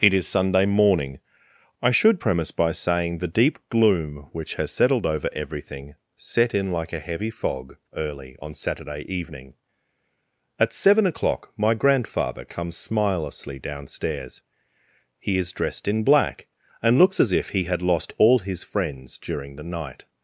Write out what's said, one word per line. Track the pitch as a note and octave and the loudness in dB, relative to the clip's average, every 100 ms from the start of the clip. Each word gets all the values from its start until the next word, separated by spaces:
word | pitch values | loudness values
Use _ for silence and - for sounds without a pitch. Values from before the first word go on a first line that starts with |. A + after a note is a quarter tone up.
It | G#2 | 2
is | F#2+ F2 | 0 0
Sunday | G2 F#2+ F#2 | 0 2 2
morning. | G2+ G2+ G#2 F2+ C#2 C2+ _ _ _ _ _ _ | 2 4 4 4 -2 -10 _ _ _ _ _ _
I | B2 | -2
should | B2+ G#3+ F#3+ | 4 4 4
premise | A2+ E2+ D#2+ | 0 0 -2
by | - E2 | 0 0
saying | E2 - F2 E2+ E2+ | 0 0 0 0 -2
the | F2 | -2
deep | G#2+ C3 - _ | 2 0 0 _
gloom | A#2 A2 F2+ D#2 D2 C#2+ | 2 4 4 -2 -8 -10
which | E2 D#2 | -8 -8
has | - D#2 | -4 -4
settled | - B2 B2+ | 0 2 2
over | E2+ D#2 D#2 | 0 0 -2
everything | D2+ D2 D2+ - C#2 C#2+ - _ _ | -4 -6 -6 -8 -10 -10 -16 _ _
set | - - A#2 | -4 0 2
in | G2+ G2 | 0 0
like | F2 E2 | -2 -2
a | D#2+ | -6
heavy | - E2 A2+ | -4 -4 -4
fog | - E2 C2+ C2 C2+ _ E2 | -2 -4 -2 -8 -18 _ -6
early | D2+ C#2 C2+ C2 | -4 -6 -12 -10
on | D2+ | -10
Saturday | D2+ - D#2 D2 D2 - | -4 -4 -4 -6 -8 -4
evening. | F2+ E2 D2 C2+ - _ _ _ _ _ _ _ _ _ - | -6 -6 -10 -14 -20 _ _ _ _ _ _ _ _ _ -2
At | A2+ | -2
seven | - - G#3 G3 | 2 4 6 2
o'clock | - F2 C2+ - - | 2 0 0 -8 -2
my | G#2+ | 0
grandfather | A2+ C#3 C#3 - - C2 A#1+ | 2 2 2 0 -2 -2 -4
comes | B1 - E2+ | -8 -6 -4
smilelessly | - - A2 G#2 F#2 D2+ - - C#2 | -6 -2 0 2 0 -4 -6 -10 -8
downstairs. | D2 C#2+ C#2+ - E2+ D2 B1+ - _ _ _ _ _ _ _ _ | -8 -8 -10 -4 -4 -4 -8 -14 _ _ _ _ _ _ _ _
He | - F#2 | -2 0
is | F2 | -2
dressed | - D#2+ - G2+ | -2 -2 -2 -2
in | A2 | 0
black, | A2 D3 D#2+ - - _ _ _ | 4 4 2 -6 -20 _ _ _
and | A#2 B2+ | 2 6
looks | F#3 - | 4 4
as | A#2 | 4
if | F2 - | 4 2
he | G2 | -2
had | F2 F2 | 0 0
lost | F2+ E2+ - - | 2 2 0 4
all | A2 B2+ | 6 6
his | F#2 F2+ | 0 -6
friends | - G#2 E2+ C2+ B1+ - | -2 -2 -2 -4 -14 -12
during | - D2+ C#2 | -4 -4 -4
the | C#2 | -8
night. | E2 F2 C#2+ B1 - _ | -6 -6 -6 -10 -20 _